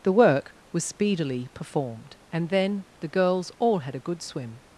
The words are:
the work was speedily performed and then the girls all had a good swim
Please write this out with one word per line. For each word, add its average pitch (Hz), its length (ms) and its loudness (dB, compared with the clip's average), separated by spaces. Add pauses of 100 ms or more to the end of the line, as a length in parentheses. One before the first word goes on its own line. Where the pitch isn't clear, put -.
the 190 80 2
work 185 440 4 (160)
was 170 120 -2
speedily 156 680 -2
performed 123 640 -6 (140)
and 165 180 -2
then 190 360 0 (160)
the 160 80 -8
girls 185 500 2
all 233 200 2
had 135 160 -6
a 131 100 -10
good 175 180 -6
swim 120 380 -12 (160)